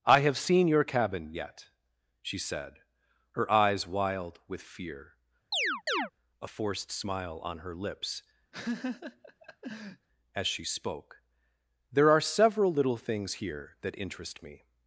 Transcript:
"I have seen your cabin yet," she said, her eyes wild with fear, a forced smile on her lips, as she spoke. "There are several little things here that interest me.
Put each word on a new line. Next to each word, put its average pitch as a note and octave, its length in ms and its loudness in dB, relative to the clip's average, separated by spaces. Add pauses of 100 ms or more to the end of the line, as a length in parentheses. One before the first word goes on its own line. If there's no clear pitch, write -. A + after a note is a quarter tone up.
"I C3+ 160 8
have C#3 160 2
seen F3+ 300 4
your D3+ 160 4
cabin F#2+ 500 0
yet," - 360 -10 (520)
she - 160 -8
said, D2 420 -6 (520)
her A#2 200 -2
eyes G#2 340 4
wild F#2+ 600 -2
with F#2 140 -8
fear, D2 560 -12 (1200)
a - 60 -10
forced - 460 -4
smile F#2 480 -6
on E2+ 200 -8
her E2+ 160 -10
lips, F2+ 460 -6 (2250)
as F#2+ 120 -4
she - 180 -6
spoke. - 580 -8 (720)
"There D3 180 6
are D#3 100 8
several G#3 520 4
little C3 240 2
things G#2 380 -4
here D2 500 -8
that F#2+ 160 -6
interest F2+ 440 -10
me. D2 200 -18 (240)